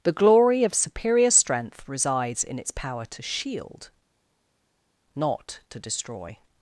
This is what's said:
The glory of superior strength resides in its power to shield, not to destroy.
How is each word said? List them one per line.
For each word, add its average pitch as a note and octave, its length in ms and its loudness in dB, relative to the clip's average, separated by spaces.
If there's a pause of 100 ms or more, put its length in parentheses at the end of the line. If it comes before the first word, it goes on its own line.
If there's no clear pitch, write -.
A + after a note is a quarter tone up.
The E3+ 160 0
glory A#3+ 440 6
of G#3 100 2
superior A#3+ 560 2
strength A#2+ 560 0
resides C3 580 -2
in - 140 -8
its - 140 -8
power B2 340 -8
to - 160 -18
shield, - 720 -10 (1300)
not - 420 -4 (120)
to A2+ 100 -14
destroy. G#2 580 -10 (220)